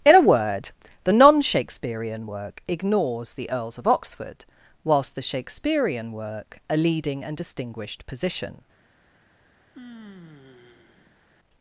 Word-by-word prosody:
In 300 +4 +10
a 375 - +11
word, 105 - +2 0.3
the 185 - +2
non 285 +6 +9
Shakespearean 115 - -2
work 100 -1 -11
ignores 175 - -2
the - - -9
Earls 115 -2 -5
of - - -5
Oxford, - - -1 0.4
whilst 145 -4 +1
the 135 - -7
Shakespearean 130 - -2
work 110 -1 -12
a 155 - 0
leading 155 -3 -1
and 150 -1 -8
distinguished 120 -9 -3
position. 175 +8 -5
135 Hz, 110 wpm, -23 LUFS, 115-175 Hz, 0.4 s, a